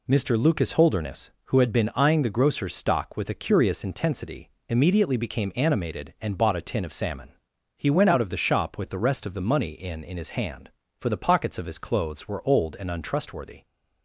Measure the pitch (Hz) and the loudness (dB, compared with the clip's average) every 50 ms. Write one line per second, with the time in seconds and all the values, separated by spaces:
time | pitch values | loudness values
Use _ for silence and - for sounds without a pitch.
0 | _ - 131 139 - - 120 110 120 160 160 - 123 - - - 165 160 117 90 | _ 2 2 2 4 2 2 4 4 2 4 4 0 2 6 6 6 6 4 0
1 | 78 69 67 - - - _ _ _ - - 131 127 120 98 123 104 - - 120 | -2 -4 -6 -8 -10 -12 _ _ _ 2 4 4 4 4 2 0 0 0 0 2
2 | 139 151 160 156 139 113 95 110 131 151 131 - 104 87 - - - - 87 78 | 2 4 4 2 2 0 2 2 2 2 2 0 -4 -4 -4 -2 0 0 0 0
3 | - _ - - 98 - 101 _ - - 214 175 123 98 87 - - 98 87 - | -2 _ -6 -6 -4 -6 -6 _ 0 2 4 4 4 4 2 0 -4 -6 -4 -2
4 | - 165 147 - - 80 78 - - _ _ _ _ _ 117 120 139 175 185 214 | -2 -2 -2 -2 -6 -6 -10 -12 -14 _ _ _ _ _ 2 4 4 4 4 4
5 | 196 147 135 113 120 107 - - 101 98 - 120 139 160 147 104 87 82 73 76 | 2 2 0 -2 -2 -4 -2 -4 -4 -2 -2 0 0 2 2 0 -2 -4 -6 -8
6 | 73 - _ _ - 107 98 87 120 107 95 87 - - - 113 92 82 - - | -10 -10 _ _ -6 -6 0 2 2 2 2 0 -4 -4 -4 -4 -4 -2 -4 -4
7 | 104 85 73 67 64 - _ _ _ _ _ _ _ _ _ _ - 143 143 175 | -4 -4 -4 -6 -12 -18 _ _ _ _ _ _ _ _ _ _ 0 2 4 4
8 | 202 196 151 131 113 90 92 87 - - 151 110 85 - - - 95 - - 92 | 6 6 4 4 2 -2 -2 -4 0 0 0 0 0 -4 -4 -8 -6 -6 -4 0
9 | 104 131 135 - - 98 90 98 90 104 135 151 107 80 78 - 90 90 82 78 | 0 0 0 0 -4 -6 -6 -4 -2 0 0 0 0 -4 -6 -8 -8 -8 -8 -8
10 | 76 82 92 87 80 - - - 110 82 67 - - - _ _ _ _ _ _ | -8 -8 -8 -6 -6 -6 -4 -4 -4 -4 -6 -10 -18 -20 _ _ _ _ _ _
11 | - 120 107 95 - - 180 170 - 95 - - 85 85 78 - - - 123 104 | -4 -4 -4 0 0 0 0 2 0 -4 -4 -4 -6 -6 -8 -10 -4 -2 0 0
12 | 85 78 78 - - - 104 90 - 135 139 117 82 80 76 - 95 90 87 85 | 0 -2 -6 -10 -8 -8 -8 -6 0 2 2 2 2 -2 -6 -8 -6 -4 -4 -4
13 | 78 - - 160 - - - 80 71 - - - _ _ _ _ _ _ _ _ | -4 -4 -4 -4 -4 -6 -10 -12 -12 -12 -16 -20 _ _ _ _ _ _ _ _